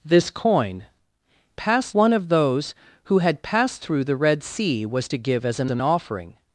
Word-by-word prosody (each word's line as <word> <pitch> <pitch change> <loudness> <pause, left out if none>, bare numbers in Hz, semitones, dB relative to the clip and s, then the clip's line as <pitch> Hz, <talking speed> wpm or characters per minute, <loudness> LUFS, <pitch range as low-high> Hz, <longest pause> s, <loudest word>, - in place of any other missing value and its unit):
This 170 +2 +4
coin 115 - 0 0.7
passed 235 +1 0
one 215 +2 +5
of 195 -7 -1
those 145 -4 +1 0.3
who 195 -1 +3
had 170 -5 0
passed 240 +5 0
through 145 -6 -2
the 140 0 -1
Red 150 0 +2
Sea 145 - -3
was 130 +3 -4
to 145 - -4
give 125 0 -2
as 120 0 -3
an 130 -1 -2
an 125 0 -2
offering. 110 - -2
150 Hz, 185 wpm, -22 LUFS, 125-190 Hz, 0.7 s, one